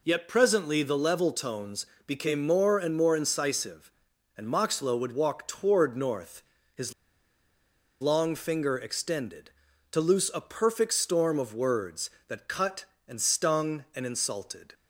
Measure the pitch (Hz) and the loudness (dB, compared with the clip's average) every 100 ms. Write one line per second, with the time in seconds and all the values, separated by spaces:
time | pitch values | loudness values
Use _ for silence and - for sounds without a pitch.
0 | 160 170 - 233 247 208 156 151 139 143 | 0 -2 2 4 6 4 2 0 2 2
1 | 156 175 170 - 131 107 104 101 - _ | 2 2 2 0 -4 -6 -6 -10 -10 _
2 | - 135 160 147 147 180 202 202 175 160 | -8 -4 -2 0 2 4 4 2 0 2
3 | 165 160 151 - 143 127 104 80 - _ | 4 4 0 0 -2 -2 -6 -12 -20 _
4 | _ _ _ - 107 160 214 - 135 120 | _ _ _ -12 -4 0 0 -2 0 0
5 | 123 120 151 135 - - 196 202 147 117 | -2 0 -2 -2 -12 -4 2 4 4 2
6 | 135 104 82 - _ _ _ - 123 - | -2 -4 -8 -18 _ _ _ -10 -10 -10
7 | _ _ _ _ _ _ _ _ _ _ | _ _ _ _ _ _ _ _ _ _
8 | 139 156 165 160 - 160 143 127 120 - | 2 2 2 -2 -2 -2 0 -2 -4 -6
9 | - 156 113 85 - _ _ _ _ 160 | -4 -4 -4 -12 -20 _ _ _ _ 0
10 | 160 190 - 165 - - 226 226 226 - | 4 2 2 -4 -10 0 0 2 0 0
11 | - 170 165 151 120 107 131 117 92 78 | 0 2 2 0 -2 -2 0 0 -2 -10
12 | - - _ 110 - - 190 190 - _ | -12 -12 _ -12 -8 -2 -2 -4 -18 _
13 | - 120 - - 165 156 156 151 - - | -16 -4 -2 2 2 2 0 -6 -10 -8
14 | 127 117 - 101 - 92 87 - | -6 -4 -4 -6 -10 -16 -18 -20